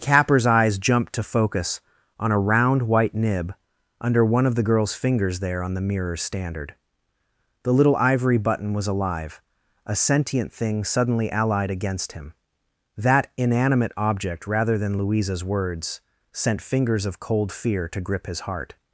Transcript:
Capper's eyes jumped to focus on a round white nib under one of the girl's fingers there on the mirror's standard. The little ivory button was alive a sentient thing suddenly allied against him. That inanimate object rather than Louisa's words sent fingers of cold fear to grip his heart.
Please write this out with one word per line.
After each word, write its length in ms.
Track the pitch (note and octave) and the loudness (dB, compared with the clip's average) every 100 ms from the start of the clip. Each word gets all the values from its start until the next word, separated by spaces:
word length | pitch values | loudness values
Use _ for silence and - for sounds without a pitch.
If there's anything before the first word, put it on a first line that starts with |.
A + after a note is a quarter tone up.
Capper's 460 | - C#3+ D3 C#3 A#2 | 6 4 6 4 6
eyes 320 | A2+ A2 G2 | 6 4 2
jumped 340 | A2 B2 A2 | 2 2 0
to 100 | - | -6
focus 560 | A2 A#2 A2 F#2+ F2 - _ _ _ - | -2 2 2 0 -4 -8 _ _ _ -6
on 120 | A2 | 0
a 80 | G#2 | 2
round 420 | G2 A2 B2 C3+ | 4 4 4 2
white 320 | A#2 A2+ A2+ | 2 2 2
nib 400 | G#2+ A2 F#2+ E2+ - _ _ _ _ | 0 0 0 -4 -10 _ _ _ _
under 240 | A#2+ A#2 | 0 4
one 220 | A2 A#2+ C3 | 4 4 2
of 80 | |
the 80 | A#2 | 0
girl's 320 | G#2+ A2 G#2 | 2 2 0
fingers 460 | - C3 B2 G2 F2+ | -2 -2 0 0 -2
there 220 | F#2 F2+ | -4 -4
on 120 | F#2 | -4
the 60 | F#2 | -4
mirror's 420 | G2 G2 F2+ E2+ | -2 -2 -4 -6
standard. 500 | - F#2+ F2 D#2+ D2 - _ _ _ _ _ _ _ _ | -6 -6 -6 -8 -10 -14 _ _ _ _ _ _ _ _
The 120 | B2 | 0
little 220 | B2+ C#3+ | 4 4
ivory 440 | C#3 B2 C3 B2+ A#2+ | 4 2 2 2 2
button 340 | G#2 - G#2 | 0 -2 -2
was 140 | G#2 G#2 | -4 -2
alive 540 | G2 F#2+ E2 D#2 - _ _ _ _ | -2 -2 -4 -8 -14 _ _ _ _
a 120 | - | -6
sentient 580 | G2+ - C#3+ C#3 C3 G2 | -4 0 0 0 -4 -4
thing 300 | - A2+ G#2+ | -6 -4 -4
suddenly 480 | G#2 - B2 A#2 A2 | -2 -2 0 0 -2
allied 400 | G#2+ A2 G2+ G2 | -2 0 0 -2
against 400 | F#2 G2 F#2+ - | -4 -4 -6 -8
him. 220 | E2+ D2 - _ _ _ _ _ | -12 -16 -20 _ _ _ _ _
That 360 | - A#2+ C#3 - | -2 2 2 0
inanimate 560 | - B2 A#2+ C3+ C3 A#2 - | -2 0 2 2 2 0 -2
object 480 | G#2+ G2+ F#2+ E2+ | -2 -2 -4 -6
rather 320 | - G#2+ A2+ A2 | -4 -2 0 0
than 220 | G2+ G2 | -2 -2
Louisa's 440 | G2 A2 G2 F#2 | 0 0 0 -4
words 600 | F2+ G2+ F#2 E2+ - - _ _ _ | -4 -2 -2 -6 -10 -12 _ _ _
sent 260 | - B2 G#2+ | -6 -4 -4
fingers 460 | - C3 B2 A2 G2 | -2 -2 0 0 -2
of 120 | F#2 | -8
cold 320 | - A2 G2+ | -2 -2 -2
fear 380 | - A#2+ G2 E2+ | -4 -2 -2 -4
to 120 | G2+ | -6
grip 260 | F2 G2 - | -4 -4 -4
his 140 | E2+ | -8
heart. 340 | - F2+ C2 - _ | -6 -8 -10 -16 _